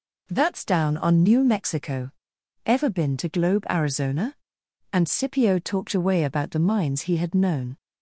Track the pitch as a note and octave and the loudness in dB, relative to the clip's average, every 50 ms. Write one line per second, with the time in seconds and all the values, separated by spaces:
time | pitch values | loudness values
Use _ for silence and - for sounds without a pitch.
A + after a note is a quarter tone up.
0 | _ _ _ _ _ _ F3 G#3+ D4 F4 - - - - F#3+ E3 D#3 D3+ D3+ D3+ | _ _ _ _ _ _ -2 0 0 0 -2 -6 -2 0 0 2 2 2 0 0
1 | - E3+ E3+ E3 E3+ G3+ A3+ C4 C4+ B3+ A3 G3+ - - - D3 - - C3+ C3 | 2 4 4 4 6 4 4 4 4 2 0 0 -2 -4 -6 -6 -4 -4 -6 -6
2 | B2+ C3+ _ _ _ _ _ _ _ _ _ _ _ - A#3+ C4 D4+ C4+ F3+ F3+ | -6 -8 _ _ _ _ _ _ _ _ _ _ _ 0 0 2 2 0 0 0
3 | D#3 C#3+ C3+ B2+ - D#3+ - F3 E3+ F3 G3 G#3 - - - E3+ D3+ D3 C#3 - | 0 0 -2 -2 -4 -4 -2 0 0 2 0 0 -2 -2 -2 0 0 -2 -2 -2
4 | C#3 C3+ C3+ D3+ G3+ C#4 - _ _ _ _ _ _ _ _ _ _ _ - F3+ | -4 -2 -2 -2 -4 -4 -6 _ _ _ _ _ _ _ _ _ _ _ 0 0
5 | E3+ - - - C4+ C4+ - C4+ A#3+ G3+ F#3 F3+ - - G#3 F#3+ G3 - - F#3 | 0 0 -2 -4 -4 -4 0 0 2 2 2 0 -2 -2 -4 -4 -4 -2 -4 -2
6 | F3 F#3+ F#3+ F3 D#3 C#3 - D3 C#3+ - - D#3 D#3+ F#3+ A3 G#3+ E3+ C#3 C3+ C#3+ | 0 0 0 0 0 0 -2 -4 -4 -2 -2 0 0 2 2 0 0 0 -2 -4
7 | - F3+ F3 D#3+ E3+ E3+ - F#3 F#3+ F#3 D#3+ C3+ B2 B2 C3+ _ _ _ _ _ | -2 -2 -2 -2 -2 0 0 0 2 2 0 -2 -4 -6 -10 _ _ _ _ _